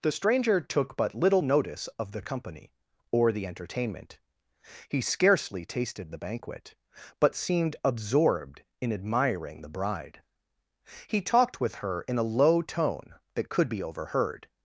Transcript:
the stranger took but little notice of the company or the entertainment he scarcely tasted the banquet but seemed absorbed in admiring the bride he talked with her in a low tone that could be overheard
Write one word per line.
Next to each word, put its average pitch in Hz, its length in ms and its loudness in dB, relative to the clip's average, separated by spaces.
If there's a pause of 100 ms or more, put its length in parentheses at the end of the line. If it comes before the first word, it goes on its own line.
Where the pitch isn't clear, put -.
the 156 80 4
stranger 220 500 2
took 135 360 -2
but 110 180 0
little 180 280 4
notice 131 480 0 (100)
of 101 140 -6
the 104 100 -6
company 110 500 -10 (380)
or 117 220 4
the 101 140 -2
entertainment 90 760 -6 (680)
he 135 140 0
scarcely 175 640 2
tasted 95 460 -6
the 82 60 -14
banquet - 580 -8 (460)
but 147 140 6
seemed 170 500 0
absorbed 110 760 0 (180)
in 120 120 -2
admiring 98 680 -2
the 78 60 -14
bride 87 520 -6 (840)
he 208 160 -2
talked - 380 2
with 117 160 0
her 92 260 -4
in 123 160 -2
a 117 40 2
low 139 400 4
tone - 520 -4 (200)
that 151 140 -2
could 160 200 2
be 104 140 -4
overheard 82 640 -4 (160)